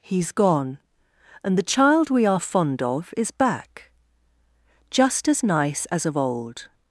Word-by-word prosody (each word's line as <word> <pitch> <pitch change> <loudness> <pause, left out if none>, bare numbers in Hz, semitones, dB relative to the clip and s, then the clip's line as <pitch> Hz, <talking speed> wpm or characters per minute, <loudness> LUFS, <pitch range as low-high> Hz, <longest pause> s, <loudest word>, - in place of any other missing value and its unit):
He's 180 -4 -3
gone, 145 -10 +1 0.6
and 195 -1 0
the 200 - -1
child 290 +3 +4
we 250 -4 +3
are 195 -2 +2
fond 160 -8 -1
of 130 +7 -4
Is 230 -2 -2
back, 260 -3 -3 1.0
just 260 +3 +2
as 295 -3 +2
nice 150 -9 0
as 170 -1 -3
of 155 -2 -3
old. 120 -3 -5
180 Hz, 150 wpm, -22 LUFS, 140-235 Hz, 1.0 s, child